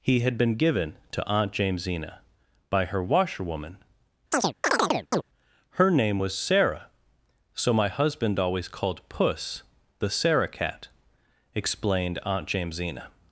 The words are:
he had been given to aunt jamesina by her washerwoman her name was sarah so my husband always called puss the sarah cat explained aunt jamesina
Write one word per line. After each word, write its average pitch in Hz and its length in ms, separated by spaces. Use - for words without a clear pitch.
he 127 180
had 123 140
been 117 200
given 110 420
to - 160
aunt 104 240
jamesina 90 680
by 95 140
her 92 180
washerwoman 90 760
her 190 100
name 110 280
was 98 160
sarah 151 540
so - 180
my 110 160
husband 113 500
always 92 300
called - 400
puss - 560
the 101 120
sarah 143 400
cat - 380
explained 92 680
aunt 95 240
jamesina 85 640